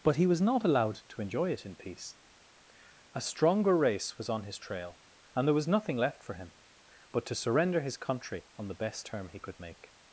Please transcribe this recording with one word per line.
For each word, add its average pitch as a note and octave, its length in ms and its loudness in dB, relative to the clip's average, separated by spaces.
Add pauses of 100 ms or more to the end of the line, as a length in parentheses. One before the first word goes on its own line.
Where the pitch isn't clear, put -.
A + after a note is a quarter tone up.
But D3+ 120 6
he E3+ 120 6
was F3 140 4
not A#3 220 4
allowed A#2+ 460 4
to - 120 -8
enjoy B2 300 -2
it - 140 -6
in F#2+ 100 -10
peace. - 420 -12 (960)
A B2+ 80 -4
stronger F#3+ 560 4
race A#2+ 400 0
was A2+ 120 -6
on A2 140 -2
his G2+ 140 -10
trail, F2 420 -10 (360)
and B2+ 120 2
there D3+ 60 4
was D3 140 2
nothing F#3 300 0
left B2+ 260 0
for G#2 120 -8
him F2 180 -12 (580)
but A#2 140 -2
to A#2 100 -6
surrender D#3+ 460 2
his C#3 160 -6
country A2+ 460 -6 (120)
on G#2 120 -8
the G2 60 -6
best - 320 -6
term F#2+ 240 -8
he G2 100 -16
could - 200 -12
make. - 360 -16 (180)